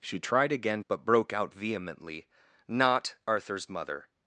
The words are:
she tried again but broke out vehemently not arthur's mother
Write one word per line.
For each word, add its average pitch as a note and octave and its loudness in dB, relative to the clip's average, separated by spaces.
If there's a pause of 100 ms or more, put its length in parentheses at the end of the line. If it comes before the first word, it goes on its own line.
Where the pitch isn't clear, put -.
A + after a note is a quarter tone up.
she - -6
tried C3+ 2
again G#2+ -2
but D#2+ -2
broke A2+ 4
out G2+ -2
vehemently F2+ -8 (400)
not B2+ 2 (100)
arthur's G2+ -2
mother D2+ -8 (200)